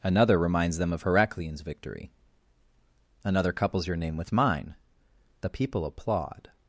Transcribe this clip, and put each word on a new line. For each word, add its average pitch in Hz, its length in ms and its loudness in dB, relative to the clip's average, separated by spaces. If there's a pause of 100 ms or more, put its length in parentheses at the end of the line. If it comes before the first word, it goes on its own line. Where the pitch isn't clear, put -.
Another 98 360 6
reminds 85 380 2
them 85 160 0
of 82 100 -6
Heraclian's 90 580 0
victory - 500 -12 (1120)
another 92 280 2
couples 95 340 -2
your 87 100 -2
name 82 200 -4
with 82 160 -6
mine.... 104 440 0 (680)
the 95 80 -4
people 113 360 -4
applaud.... 80 640 -6 (180)